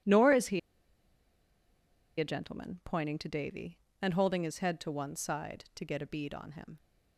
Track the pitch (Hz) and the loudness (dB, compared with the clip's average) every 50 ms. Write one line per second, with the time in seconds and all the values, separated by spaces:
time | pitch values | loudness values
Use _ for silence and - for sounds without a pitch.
0 | _ 208 196 214 240 285 285 254 - - 202 170 _ _ _ _ _ _ _ _ | _ 8 8 8 10 8 8 6 4 2 -2 -4 _ _ _ _ _ _ _ _
1 | _ _ _ _ _ _ _ _ _ _ _ _ _ _ _ _ _ _ _ _ | _ _ _ _ _ _ _ _ _ _ _ _ _ _ _ _ _ _ _ _
2 | _ _ _ 160 156 151 147 - - - - - - - 180 175 _ - - 170 | _ _ _ -4 -2 -2 -2 -6 -6 -8 -10 -10 -8 -10 -10 -10 _ -4 -2 -2
3 | 151 151 147 156 - 170 - 151 143 135 - - - 170 170 _ _ _ _ _ | 0 -2 -4 -4 -6 -4 -4 -4 -4 -4 -6 -8 -10 -12 -14 _ _ _ _ _
4 | - 190 165 185 190 190 180 180 170 156 - - 190 180 170 156 - 165 147 143 | -2 0 4 4 4 4 4 2 0 -2 -4 -2 -2 -2 -2 -2 -6 -6 -4 -4
5 | 139 139 160 - - - 156 147 156 - - - - - _ - 170 151 147 139 | -4 -6 -6 -8 -4 -4 -4 -4 -6 -8 -10 -12 -16 -18 _ -12 -6 -6 -4 -6
6 | 151 - - 151 147 143 151 - - - 143 160 - - 160 - _ _ _ _ | -6 -6 -6 -6 -6 -6 -8 -10 -12 -12 -14 -14 -14 -16 -18 -20 _ _ _ _
7 | _ _ _ | _ _ _